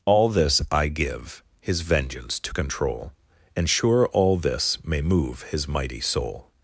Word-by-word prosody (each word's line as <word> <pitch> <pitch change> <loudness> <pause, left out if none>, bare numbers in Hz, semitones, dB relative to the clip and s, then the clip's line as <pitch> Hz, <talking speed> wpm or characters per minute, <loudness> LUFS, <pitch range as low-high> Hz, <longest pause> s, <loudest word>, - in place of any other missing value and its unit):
All 105 +3 +5
this 75 -9 +4
I 75 0 +3
give, 75 -5 -5 0.2
his 90 -3 -2
vengeance 65 -7 -2
to - - -7
control, - - -4 0.4
And 85 -1 -1
sure 120 +7 +4
all 95 -1 +3
this 85 - 0
may 75 -3 -2
move 80 -7 -1
his 75 -2 -2
mighty 65 -4 -4
soul. - - -3
80 Hz, 155 wpm, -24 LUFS, 70-95 Hz, 0.4 s, All